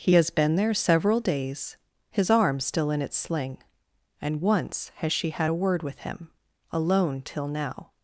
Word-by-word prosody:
He 180 - +6
has 170 -1 +7
been 155 0 +2
there 215 +4 +2
several 200 +4 +4
days, 140 - -3 0.3
his 200 -2 0
arm 205 -13 +4
still 150 +2 0
in 150 -1 0
its - - -2
sling, 135 -6 -3 0.6
and 150 0 -2
once 205 +1 0
has 160 -2 -3
she 160 0 0
had 160 0 0
a 160 - +1
word 180 -1 0
with 140 -2 -7
him 165 -2 -9 0.4
alone 165 -4 +1
till 145 +1 -6
now. 145 -2 -6
160 Hz, 180 wpm, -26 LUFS, 150-185 Hz, 0.6 s, has